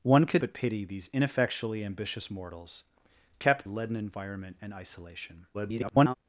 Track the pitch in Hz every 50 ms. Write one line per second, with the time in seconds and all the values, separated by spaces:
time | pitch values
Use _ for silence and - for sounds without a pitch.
0 | _ 123 131 143 165 156 - 175 - 110 - - - 120 110 107 98 87 98 95
1 | 90 - - 131 143 131 - - 123 117 - - - 110 110 110 104 101 98 90
2 | 104 - - 110 - - 101 95 90 85 85 85 85 - - - - _ _ _
3 | _ _ _ _ _ _ _ _ - 139 139 - - 101 101 110 113 110 113 110
4 | 107 101 - 101 98 98 101 98 95 92 90 _ 110 104 101 95 92 - - -
5 | 85 85 87 - - - 82 85 90 _ _ 104 104 104 110 113 110 95 - 135
6 | 143 131 127 _ _